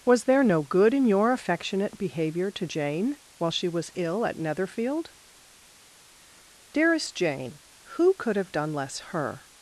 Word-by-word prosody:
"Was 245 -3 +5
there 270 +1 +5
no 170 - +4
good 190 - +5
in 275 -1 +4
your 215 +2 +5
affectionate 195 -3 -2
behaviour 175 -1 -3
to 190 - -5
Jane, 160 - -2 0.2
while 170 -1 -1
she 180 - 0
was 170 -2 -4
ill 185 +6 -1
at - - -3
Netherfield?" 230 - -3 1.6
"Dearest 315 0 +2
Jane! 145 -5 -3 0.2
who 360 +3 +3
could 225 - -3
have 195 -2 -2
done 155 -1 -2
less 135 -2 -5
her? - - -6
190 Hz, 150 wpm, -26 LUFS, 160-245 Hz, 1.6 s, Was